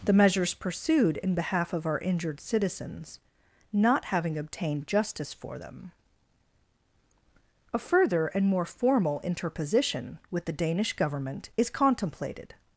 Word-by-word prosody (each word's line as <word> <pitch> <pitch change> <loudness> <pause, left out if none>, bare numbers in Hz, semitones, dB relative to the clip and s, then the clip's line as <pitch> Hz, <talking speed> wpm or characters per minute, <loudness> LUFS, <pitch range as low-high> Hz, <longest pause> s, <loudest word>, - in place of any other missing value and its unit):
The 205 - +3
measures 195 -3 +6
pursued 190 - +1
in 190 -1 -1
behalf 170 +1 -1
of 165 -1 -3
our 155 -1 0
injured 170 -4 -2
citizens 205 -5 -4 0.5
not 230 +7 +4
having 170 -4 -1
obtained 150 -1 -5
justice 210 +1 -1
for - - -11
them, - - -14 1.8
a - - +2
further 345 - +3
and 195 +2 +1
more 185 -3 +2
formal 225 - +1
interposition 180 - -1
with 175 -1 -3
the 165 - -3
Danish 170 +6 -1
Government 140 -2 -3
is 230 +1 +3
contemplated. 250 - -1
180 Hz, 125 wpm, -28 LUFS, 160-210 Hz, 1.8 s, measures